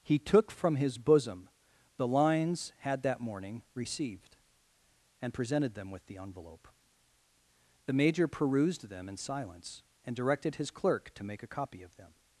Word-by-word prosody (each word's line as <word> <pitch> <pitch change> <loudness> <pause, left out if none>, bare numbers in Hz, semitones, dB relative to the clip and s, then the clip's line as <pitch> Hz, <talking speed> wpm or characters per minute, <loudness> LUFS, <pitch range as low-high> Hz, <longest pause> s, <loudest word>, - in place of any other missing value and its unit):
He 150 -2 +3
took 210 - +6
from 175 -4 +1
his 135 -3 0
bosom 120 -9 +4 0.5
the - - 0
lines 160 +5 +3
had 135 -1 -3
that 130 -3 0
morning 110 -1 -9
received, 120 -4 -6 0.8
and 125 -1 -5
presented 130 -1 -1
them 95 -2 -11
with 95 -1 -14
the 100 - -14
envelope. 90 -4 -16 1.2
The 135 - -3
Major 160 +5 +5
perused 140 - +1
them 95 -1 -12
in 100 0 -11
silence, 95 - -8 0.2
and 125 - -7
directed 140 +4 0
his 145 -2 -5
clerk - - -1
to - - -14
make 105 +2 -10
a - - -11
copy 135 -11 -8
of 90 - -22
them. - - -23
125 Hz, 160 wpm, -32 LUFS, 100-145 Hz, 1.2 s, took